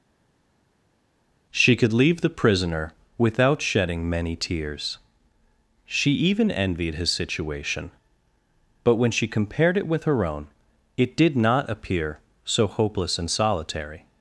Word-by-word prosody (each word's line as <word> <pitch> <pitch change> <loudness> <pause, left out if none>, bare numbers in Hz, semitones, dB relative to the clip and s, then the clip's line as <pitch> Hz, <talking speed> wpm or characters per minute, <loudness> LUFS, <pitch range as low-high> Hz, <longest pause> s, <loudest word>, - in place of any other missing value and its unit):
She 125 -2 +6
could 115 -1 +2
leave 155 +9 +4
the 165 - +2
prisoner 90 - 0 0.2
without 130 +6 +3
shedding 85 - 0
many 85 -1 -3
tears. 75 -5 -5 0.9
She 145 - +1
even 200 - +2
envied 85 -4 -2
his 85 0 0
situation, 75 -2 -4 0.9
but 120 -2 +5
when 120 0 +2
she 115 +2 0
compared 115 - +1
it 200 - -1
with 160 -1 -2
her 140 -10 +1
own, 75 -2 -7 0.5
it 125 0 0
did 160 -3 +4
not 115 +4 +2
appear 85 -8 -4 0.2
so - - +2
hopeless 100 -5 -2
and 85 -1 -5
solitary. 80 -6 -2
105 Hz, 125 wpm, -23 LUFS, 85-130 Hz, 0.9 s, She